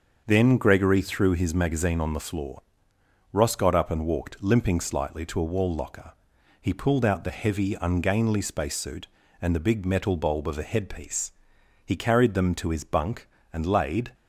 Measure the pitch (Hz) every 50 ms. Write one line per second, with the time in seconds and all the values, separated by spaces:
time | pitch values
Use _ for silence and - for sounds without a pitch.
0 | _ _ _ _ _ - 107 107 117 127 131 120 - 110 98 95 98 95 98 98
1 | 90 - - - 104 95 90 87 92 82 80 90 87 82 80 78 85 87 85 82
2 | 80 78 78 73 - - - 80 71 65 65 - _ _ _ _ _ _ _ _
3 | _ _ _ _ _ _ - 98 113 117 - - 101 90 87 85 80 - 90 80
4 | 80 82 80 69 - - - - - 98 117 120 - 107 90 82 - - 82 71
5 | 71 - - 80 80 - - - 82 80 87 95 95 90 82 76 65 - - -
6 | - - _ _ _ _ _ _ _ _ _ _ _ 131 131 - - 139 143 135
7 | 117 107 98 85 - 90 - - - 110 98 101 98 98 107 - 92 87 90 87
8 | 82 95 98 110 113 113 107 101 92 - - - 78 73 - - - 71 69 82
9 | - _ _ _ _ _ _ _ - 87 85 82 80 110 117 107 90 92 95 92
10 | - 104 92 82 82 78 76 76 73 82 73 76 76 - - 110 95 87 - -
11 | 76 - - - - - _ _ _ _ _ _ _ _ _ _ _ - 98 -
12 | - 120 117 120 127 117 92 95 92 90 87 - - 85 82 78 - _ - 82
13 | 76 95 123 - - _ _ _ _ _ - 82 80 87 101 98 76 67 82 107
14 | 127 - - _ _